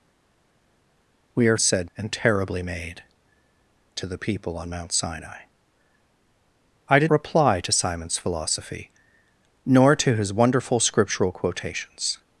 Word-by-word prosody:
We 120 -2 +3
are 110 0 +4
said 90 -5 +3
and 110 +1 -9
terribly 100 -5 -1
made, 85 -1 -10 0.9
to - - -6
the - - -9
people 85 -1 -6
on 85 +1 -10
Mount 85 -1 -11
Sinai." - - -3 1.5
I 140 - +7
did 155 +1 +1
reply 150 - +3
to 105 - -6
Simon's 85 -5 0
philosophy, 80 -4 -5 0.7
nor 130 +3 +7
to 135 -3 +2
his 105 -2 -2
wonderful 120 +2 +2
scriptural 95 -4 +2
quotations. 90 -2 -5
100 Hz, 115 wpm, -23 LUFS, 90-125 Hz, 1.5 s, I